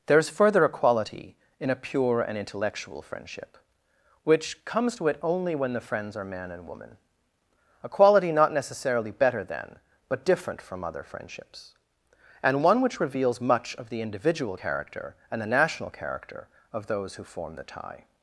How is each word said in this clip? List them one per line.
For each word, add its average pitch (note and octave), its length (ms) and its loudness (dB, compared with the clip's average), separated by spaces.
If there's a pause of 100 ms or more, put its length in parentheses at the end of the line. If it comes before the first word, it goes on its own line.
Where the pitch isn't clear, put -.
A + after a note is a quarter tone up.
There D3+ 120 8
is D#3 100 0
further G#3 360 4
a C#3 40 0
quality A2+ 680 0 (240)
in C#3 100 -4
a C3 60 0
pure B2 460 0
and G#2+ 160 -4
intellectual G2+ 640 -6
friendship - 560 -16 (680)
which - 420 2
comes A#3 300 -2
to E3 140 -4
it D3 160 0
only F3 320 -2
when C3 180 -2
the A#2 140 -6
friends G#2 300 -6
are G2 80 -6
man F#2 260 -10
and F2 160 -12
woman, F2 300 -16 (880)
a - 40 -10
quality G3 440 6
not D3+ 180 6
necessarily B2 640 -2
better A#2 320 2
than, - 320 -10 (320)
but B2+ 180 -2
different F3 340 2
from F#2 240 -10
other D#2 200 -8
friendships, - 720 -16 (680)
and C#3 200 2
one G#3 180 6
which B3+ 180 0
reveals C3 440 0
much A#2+ 320 2
of B2 160 -14
the A2+ 100 -6
individual A2 560 -2
character - 600 -6 (160)
and A2+ 100 -4
the G#2 40 -4
national B2 440 0
character - 560 -10 (260)
of G#2+ 140 -8
those G2 300 -6
who G2 80 -14
form D#2+ 320 -10
the C2 80 -14
tie. - 400 -14 (180)